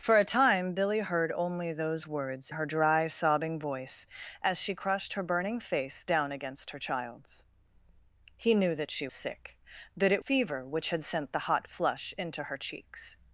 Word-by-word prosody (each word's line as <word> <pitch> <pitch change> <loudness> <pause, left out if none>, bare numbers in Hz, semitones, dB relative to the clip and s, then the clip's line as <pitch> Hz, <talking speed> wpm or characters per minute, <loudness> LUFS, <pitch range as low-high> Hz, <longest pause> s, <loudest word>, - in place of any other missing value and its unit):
For 225 -1 +6
a 205 - +7
time 195 -7 +4
Billy 200 +3 +1
heard 170 -5 0
only 175 -1 -3
those 160 0 -3
words 135 -3 -4
her 155 0 -4
dry, 155 +1 +3
sobbing 160 0 +3
voice 135 -3 0 0.3
as 185 -2 +2
she 200 - 0
crushed 195 +1 -2
her 195 - -3
burning 180 +6 -1
face 135 -10 0
down 155 -5 +1
against 140 0 -8
her 145 - -12
child's. 125 -4 -6 0.9
He 230 - +3
knew 185 -5 +3
that 150 -2 -5
she 145 - -1
sick, - - 0 0.3
that 195 0 +4
it 200 - +1
fever 235 - 0
which 160 +3 -1
had 165 -3 -1
sent 155 -4 +2
the - - -3
hot - - +1
flush - - -2
into - - -5
her - - -6
cheeks. - - -3
160 Hz, 175 wpm, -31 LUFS, 150-195 Hz, 0.9 s, a